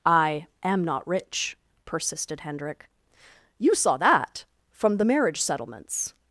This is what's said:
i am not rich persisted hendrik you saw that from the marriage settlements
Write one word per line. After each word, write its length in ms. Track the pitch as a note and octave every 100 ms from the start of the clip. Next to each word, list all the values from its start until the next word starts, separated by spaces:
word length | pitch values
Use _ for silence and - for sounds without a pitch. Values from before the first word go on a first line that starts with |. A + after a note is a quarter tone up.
i 420 | E3 E3 D#3 D3+ E3+ _
am 200 | F#3 G3
not 220 | E3+ C3+
rich 540 | - F#3 - - - - _ _
persisted 540 | - E3 - - - D#3
hendrik 500 | D#3 D3 D3 - - _ _ _ - - _ _
you 160 | C4
saw 220 | A4 G3+ C3
that 480 | G3 G3+ A2 - - _ _
from 240 | _ G#3+
the 80 | G#3
marriage 400 | A3 C#4+ A3 D3
settlements 720 | - C#3+ A#2+ A2 - - - _ _